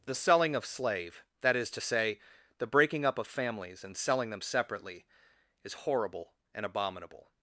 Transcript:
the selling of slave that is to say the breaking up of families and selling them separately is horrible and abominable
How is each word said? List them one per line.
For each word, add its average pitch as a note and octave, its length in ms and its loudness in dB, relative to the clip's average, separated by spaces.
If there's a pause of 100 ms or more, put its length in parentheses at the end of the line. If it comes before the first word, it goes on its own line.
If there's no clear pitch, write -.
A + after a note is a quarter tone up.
the C3 100 -4
selling E3 400 6
of A#2+ 100 0
slave G2 580 -2 (180)
that B2+ 140 4
is A#2+ 160 0
to A#2 100 -8
say A2 400 0 (380)
the A#2+ 80 -2
breaking D3 380 4
up C3+ 140 2
of A2 80 -4
families G#2 580 -4
and F#2+ 120 -12
selling C3 340 0
them G2+ 120 -8
separately G#2 640 -4 (580)
is - 100 -12
horrible G2 640 -2 (180)
and G#2+ 120 -6
abominable F#2 640 -6 (140)